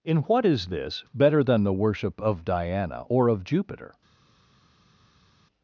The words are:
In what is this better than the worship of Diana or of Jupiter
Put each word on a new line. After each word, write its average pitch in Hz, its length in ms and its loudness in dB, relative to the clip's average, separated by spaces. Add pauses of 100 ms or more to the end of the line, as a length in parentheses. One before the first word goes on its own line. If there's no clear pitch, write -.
In 160 280 0
what 233 160 4
is 120 220 2
this 76 360 -8 (120)
better 147 280 4
than 117 200 2
the 98 100 0
worship 101 480 -2
of 101 240 -2
Diana 87 640 -4
or 120 220 2
of 95 160 -2
Jupiter - 500 -6 (1700)